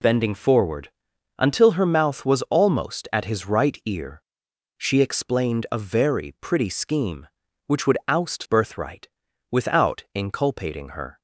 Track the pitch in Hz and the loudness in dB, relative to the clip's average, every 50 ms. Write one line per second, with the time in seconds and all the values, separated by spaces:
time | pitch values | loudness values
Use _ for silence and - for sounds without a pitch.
0 | 117 117 117 117 113 104 101 - - 135 131 120 101 82 76 73 71 - _ _ | 4 2 2 2 0 -2 -4 -2 2 4 4 4 4 2 -4 -8 -10 -16 _ _
1 | _ _ _ _ _ _ _ - - 143 - - 226 226 175 175 196 175 165 156 | _ _ _ _ _ _ _ 0 0 0 4 6 6 6 6 4 0 2 2 2
2 | 156 147 135 - - 131 135 123 131 _ - 165 202 202 160 107 71 - - - | 2 0 -2 -2 0 0 0 0 0 _ 2 4 4 4 2 0 -2 -4 -10 -14
3 | - - - 110 101 98 110 92 87 95 104 107 131 147 - - _ 110 98 85 | -8 -4 -4 -4 -2 -2 -6 -6 -2 0 0 2 2 2 0 -2 _ -6 -6 -4
4 | 69 67 69 - _ _ _ _ _ _ _ _ _ _ _ _ - - 135 135 | -6 -10 -14 -18 _ _ _ _ _ _ _ _ _ _ _ _ -4 0 4 4
5 | 139 - - - - - 123 127 127 120 117 117 110 - 113 113 104 92 - 113 | 4 2 0 -8 -4 -2 -2 0 0 0 0 -2 -2 -4 -6 -6 -6 -2 0 2
6 | 131 151 135 98 76 71 - _ - - 175 160 120 95 - - - - 156 151 | 2 2 0 -2 -6 -8 -14 _ -4 -2 0 0 0 -2 -4 -8 -6 -4 -2 -2
7 | 123 92 80 69 71 _ _ _ _ _ _ _ _ - 147 143 - 135 127 - | -2 -2 -4 -8 -14 _ _ _ _ _ _ _ _ -2 -2 0 2 0 0 0
8 | _ - 143 170 175 - - - - _ 113 110 107 - - - 78 69 64 _ | _ -2 -2 -2 -2 -4 -8 -12 -4 _ 2 2 2 0 -6 -10 -10 -10 -12 _
9 | - _ _ _ _ _ _ _ _ _ - 123 - - 156 165 127 78 - - | -20 _ _ _ _ _ _ _ _ _ -4 -2 0 2 2 2 2 2 0 -6
10 | - _ _ 98 101 98 - - 143 143 - - 95 82 73 73 69 67 73 76 | -14 _ _ -4 -4 -4 -2 -2 -2 -2 -2 -4 -8 -8 -8 -8 -12 -12 -10 -10
11 | 69 64 - _ | -10 -10 -12 _